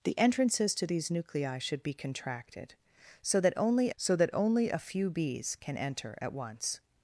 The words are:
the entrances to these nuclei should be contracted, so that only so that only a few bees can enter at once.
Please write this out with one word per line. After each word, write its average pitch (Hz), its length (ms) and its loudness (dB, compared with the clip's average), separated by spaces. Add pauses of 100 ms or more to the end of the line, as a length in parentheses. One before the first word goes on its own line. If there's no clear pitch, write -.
the - 140 0
entrances 240 580 2
to 180 120 -2
these 165 240 -2
nuclei 143 460 -4
should 139 260 -4
be 143 100 -4
contracted, - 800 -10 (460)
so - 180 4
that 180 160 6
only 240 400 2
so - 200 2
that 170 180 6
only 226 380 2
a - 80 -2
few 190 320 -2
bees 147 500 -4
can 139 160 -6
enter 131 460 -6
at 127 100 -4
once. 117 480 -8 (240)